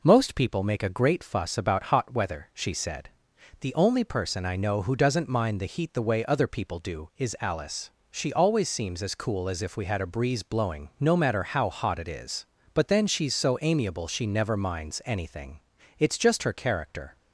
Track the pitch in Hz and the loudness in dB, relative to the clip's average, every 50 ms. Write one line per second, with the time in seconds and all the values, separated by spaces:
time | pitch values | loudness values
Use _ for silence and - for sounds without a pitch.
0 | - 151 208 262 269 - - - 131 110 - 98 98 104 104 101 - 95 92 - | 10 10 8 8 8 4 0 0 0 0 0 0 0 0 0 0 -2 -4 0 2
1 | 123 139 180 - - - - 101 82 - - - 95 107 95 98 - - 147 127 | 2 2 2 0 -4 -4 -4 -4 -4 -2 -4 0 2 2 2 2 2 2 2 2
2 | - - 127 120 101 92 82 73 - _ _ - - 104 85 - - 85 76 65 | 2 0 -2 -2 -2 -2 -4 -10 -12 _ _ -6 -6 -4 -4 -4 -6 -6 -8 -8
3 | - - _ _ _ _ _ _ - - - _ - 135 - 151 175 226 247 254 | -12 -18 _ _ _ _ _ _ -20 -20 -16 _ -8 -4 2 4 4 6 6 2
4 | 226 _ - 123 92 - - 98 90 92 92 95 98 104 101 107 90 107 135 113 | 0 _ -2 -2 -2 -2 -4 -2 -2 -2 0 0 0 0 0 0 0 -2 2 4
5 | 143 143 127 170 156 - 127 120 113 113 107 92 98 90 - - 165 - - 127 | 4 4 4 2 -2 0 0 0 0 0 -2 -2 -4 -6 -4 -6 -6 -4 -4 -2
6 | 113 110 113 110 113 - 147 131 135 - - - 95 - 87 87 - 98 85 78 | 0 2 0 0 2 0 2 2 0 0 0 -6 -6 -6 -8 -8 -6 -6 -8 -8
7 | 78 - _ - 139 113 - - 117 95 85 80 73 71 - - - - _ _ | -10 -14 _ -6 -6 -6 -4 -4 -4 -4 -4 -4 -6 -8 -10 -10 -12 -12 _ _
8 | _ _ - - - 151 - - 170 202 220 220 180 - - - 113 95 87 87 | _ _ -10 -6 -6 -2 2 4 4 4 4 2 0 0 -2 -4 -4 -4 -4 -4
9 | 101 95 - - - 135 104 92 90 95 92 85 92 90 - - 98 87 104 98 | -6 -6 -6 -6 -4 -4 -2 -2 -2 -2 -2 -4 -6 -6 -6 -6 -4 -2 -2 -2
10 | 95 90 87 113 120 123 127 110 - _ 110 113 110 92 78 73 71 - _ _ | -2 -4 -2 -2 0 0 -2 -4 -4 _ -2 -2 -2 -2 -4 -8 -12 -16 _ _
11 | 139 156 175 180 160 131 107 101 90 - - 143 117 95 - - - 107 87 82 | 2 4 4 4 4 2 2 0 -2 -2 0 0 0 0 -2 -2 -2 -2 0 -2
12 | 82 87 80 60 60 - - - - _ _ _ _ _ _ 165 151 - 196 214 | -4 -8 -8 -10 -10 -10 -10 -10 -10 _ _ _ _ _ _ 0 2 4 4 2
13 | 214 190 - - 165 135 - - - 139 123 - 156 156 165 151 117 95 82 90 | 4 2 0 0 0 -2 0 0 0 0 0 2 0 0 2 2 0 -2 -4 -6
14 | 85 82 - - 123 107 101 110 110 101 113 101 98 92 85 82 78 80 - - | -6 -6 -4 -2 -2 0 2 0 2 2 0 0 0 -2 -2 -4 -6 -8 -10 -10
15 | - - 117 95 82 - - 78 71 67 76 - _ _ _ _ - - _ _ | -6 -4 -4 -4 -4 -6 -10 -12 -12 -12 -16 -18 _ _ _ _ -20 -20 _ _
16 | 151 151 - - - 233 226 - - 120 101 - - 127 107 82 73 _ - - | 0 0 2 2 2 2 2 4 -2 -4 -4 -2 -2 -2 -2 -2 -4 _ -12 -12
17 | 71 - - _ _ _ | -12 -12 -18 _ _ _